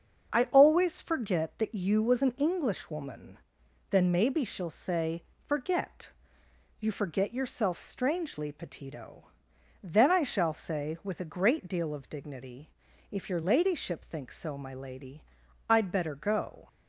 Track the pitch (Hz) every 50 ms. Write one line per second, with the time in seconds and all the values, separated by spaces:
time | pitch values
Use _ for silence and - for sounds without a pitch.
0 | _ _ _ _ _ _ - 226 247 - - 269 285 311 311 339 370 349 - -
1 | - - 330 285 226 - 196 160 160 - _ - 220 - - 196 180 190 208 214
2 | 220 233 247 240 277 262 247 - 277 330 370 370 311 240 180 - - - 151 151
3 | 143 139 107 87 90 80 95 - _ _ _ _ _ _ _ _ _ _ - 190
4 | 180 180 175 175 208 277 262 320 254 - - - 180 165 - - - - 175 170
5 | 160 160 165 170 - _ _ _ _ - 294 285 - - 370 330 - - _ _
6 | - - _ _ _ _ _ _ _ _ _ _ _ _ _ _ 214 220 196 -
7 | 208 170 - 190 196 196 233 247 269 240 - - 233 185 170 - - - - -
8 | 254 262 330 359 339 - - - 151 151 147 - 175 139 - - 143 135 131 120
9 | 110 - 101 - - - _ _ _ _ _ _ _ _ _ _ - 175 156 208
10 | 240 311 359 370 294 - - 202 175 160 156 - - - 160 147 143 151 160 -
11 | - 202 180 - 175 156 - 180 185 220 302 320 - 170 190 175 170 156 151 143
12 | 139 - - 143 147 151 139 127 131 127 120 131 156 - _ _ _ _ - _
13 | _ _ - 196 - - 185 170 156 180 226 311 359 381 359 - - - 170 -
14 | - - - 151 131 - - - - 160 143 139 139 131 135 131 135 135 131 131
15 | 135 131 139 151 - _ _ _ _ _ _ _ _ - 226 226 214 180 170 190
16 | 170 165 143 139 - 202 214 196 117 - - - - - _ _ _